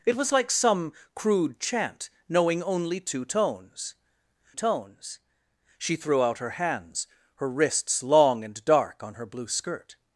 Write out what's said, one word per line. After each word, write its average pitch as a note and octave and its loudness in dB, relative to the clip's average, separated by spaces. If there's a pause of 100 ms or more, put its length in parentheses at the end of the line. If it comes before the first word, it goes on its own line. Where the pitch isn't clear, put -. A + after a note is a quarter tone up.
It A#3 2
was C4+ -2
like C4 2
some F#3 2 (220)
crude F#3 0
chant, - -6 (180)
knowing E3+ 2
only F3 -2
two C3 -6
tones B2+ -4 (580)
tones. C3 -6 (580)
She - -4
threw C#3+ 0
out A#2+ 0
her A#2 -8
hands, A#2+ -6 (280)
her C3+ -4
wrists C3 0
long C3 6
and G#2+ -14
dark D3 2
on G#2+ -12
her A#2 -10
blue A#2 -12
skirt. - -8 (200)